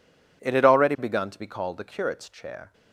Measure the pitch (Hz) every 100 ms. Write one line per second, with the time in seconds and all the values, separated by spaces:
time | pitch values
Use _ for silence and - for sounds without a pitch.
0 | _ _ _ _ - 131 131 135 143 139
1 | 123 104 98 - 104 104 90 85 104 -
2 | 165 - - - - 62 - _ _